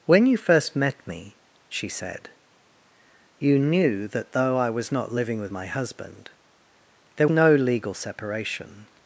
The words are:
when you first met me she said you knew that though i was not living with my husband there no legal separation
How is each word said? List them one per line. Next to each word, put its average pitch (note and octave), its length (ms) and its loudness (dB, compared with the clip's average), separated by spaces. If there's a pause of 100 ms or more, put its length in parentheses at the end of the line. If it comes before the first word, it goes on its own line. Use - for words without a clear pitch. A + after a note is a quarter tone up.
when G3 200 6
you C4 120 4
first - 380 2
met C#3 300 -2
me F2+ 320 -14 (300)
she - 200 -8
said - 420 -12 (1080)
you C#3+ 220 2
knew C#3 500 0
that - 240 -8
though C3 240 0
i B2 120 0
was A2+ 220 -4
not B2+ 200 -4
living A#2 280 -4
with G2+ 140 -8
my F#2+ 160 -8
husband - 640 -10 (880)
there D3+ 100 4
no D#3+ 280 6
legal A#2+ 380 0
separation G#2+ 960 -10 (180)